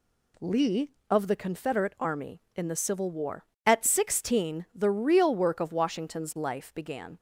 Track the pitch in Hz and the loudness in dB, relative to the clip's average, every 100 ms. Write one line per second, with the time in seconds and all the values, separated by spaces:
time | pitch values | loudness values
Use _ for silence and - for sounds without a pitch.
0 | _ _ _ _ 170 220 277 196 285 _ | _ _ _ _ -2 2 2 2 -2 _
1 | _ 208 196 202 190 175 262 220 196 - | _ 2 2 -2 -2 -4 -2 0 -2 -2
2 | 170 147 127 165 _ - 170 160 - 190 | -4 -4 -8 -14 _ -6 -4 -2 -2 -2
3 | 190 156 143 - _ _ - 226 - - | -4 -4 -6 -6 _ _ 4 4 4 0
4 | 427 - - 240 160 156 175 185 202 202 | 0 -2 0 0 0 -4 -8 -2 0 2
5 | 254 359 339 208 175 - 160 165 160 - | 4 6 6 4 0 0 -2 0 0 -2
6 | 160 165 156 160 147 131 - - 160 131 | -8 -6 -6 -4 -4 -6 -8 -12 -8 -10
7 | 87 87 | -10 -14